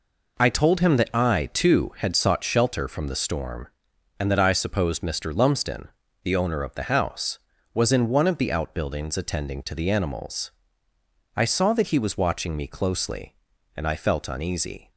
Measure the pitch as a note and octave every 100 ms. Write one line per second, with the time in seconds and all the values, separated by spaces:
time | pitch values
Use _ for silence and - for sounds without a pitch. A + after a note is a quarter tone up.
0 | _ _ _ _ B2 - D3+ F3+ F3+ C3
1 | A2 A#2 B2 F#2 C#2+ - F3 B2+ C2+ -
2 | G2+ - G2+ F2 - A#2 A#2+ - C#2 -
3 | D2 C2+ - D2+ B1+ A#1+ A#1 _ _ _
4 | _ _ G2 G2 F#2+ F#2 - - F2 E2+
5 | E2+ - D#2+ D2+ C3 C#3 - - - _
6 | _ _ F2+ F#2 F2+ D#2 C#2 - C2+ C3+
7 | F2+ - - - _ _ _ A2 A#2 C3
8 | A#2 C3+ F3 E3 A2 E2 D2+ - C#2+ D2
9 | D#2 F#2+ - D#2 C#2+ C#2 - D2+ E2+ G#2
10 | E2 A#1 - - - _ _ _ _ _
11 | _ _ _ - A#2 - F#3+ A3+ G3+ D3
12 | G#2+ - F2 - F2 D2+ C#2+ - F#2+ F2+
13 | - G1+ - _ _ _ _ - D#2 D#2
14 | G#2 D#2 - C2+ E2+ F2+ - - -